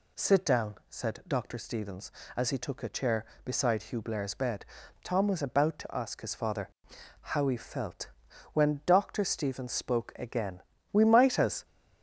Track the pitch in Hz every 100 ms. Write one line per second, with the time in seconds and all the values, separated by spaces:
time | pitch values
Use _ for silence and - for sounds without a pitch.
0 | _ - - 196 - 123 107 104 _ -
1 | 113 - - 131 - 117 - 113 101 92
2 | - - - - 123 131 - 131 110 -
3 | 127 113 - - - 120 127 110 - 117
4 | 110 107 101 - 127 107 - - - _
5 | - 180 208 180 135 143 151 - - 131
6 | 113 - - - 110 107 95 _ _ -
7 | - - - 151 143 123 - 139 101 -
8 | - - _ - - 151 151 147 - 185
9 | 196 - 190 - 143 131 123 - - 120
10 | - - 123 120 101 90 - _ _ 202
11 | 220 226 262 - 113 - - _ _ _